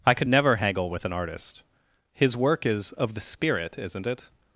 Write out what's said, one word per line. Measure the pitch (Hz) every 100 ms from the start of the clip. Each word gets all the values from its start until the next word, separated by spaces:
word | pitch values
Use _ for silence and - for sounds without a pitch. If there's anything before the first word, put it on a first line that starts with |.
I | -
could | 123 131
never | 135 143
haggle | 110 104 95 90
with | 87
an | 95
artist. | 87 85 78 - - _ _ _ _ _
His | - 135 120
work | 131 160 120
is | 104 -
of | - 117
the | 107
spirit, | - - 160 104 82 -
isn't | 98 98 101
it?" | 127 - _ _